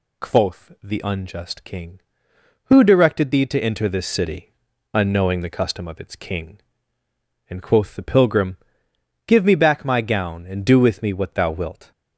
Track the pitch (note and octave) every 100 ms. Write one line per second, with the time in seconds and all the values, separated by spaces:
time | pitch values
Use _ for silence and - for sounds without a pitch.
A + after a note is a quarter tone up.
0 | _ _ - B2 G2+ - _ _ G2 G#2+
1 | G2+ G2 F#2 F2 F2 - - F#2 E2+ F#2+
2 | _ _ _ _ _ _ _ C4+ G#3 F#3
3 | E3 - C#3 C#3 E3+ C3+ A2+ G#2+ G#2+ F#2+
4 | - - E2 - _ _ _ _ _ G#2+
5 | G2 G2 F#2 F2+ E2+ - F2+ - E2+ E2
6 | - - - F2 D#2+ - _ _ _ _
7 | _ _ _ _ _ F#2 - A2+ G2+ -
8 | - C3 B2 G#2+ F#2+ F#2 _ _ _ _
9 | _ _ - A3+ F#3+ F3 D#3 D3 C#3 B2+
10 | A2 G#2+ F2 E2 F2 G2 G2 C3 B2 -
11 | G#2+ F#2 F#2+ - E2+ E2 E2 - - _
12 | _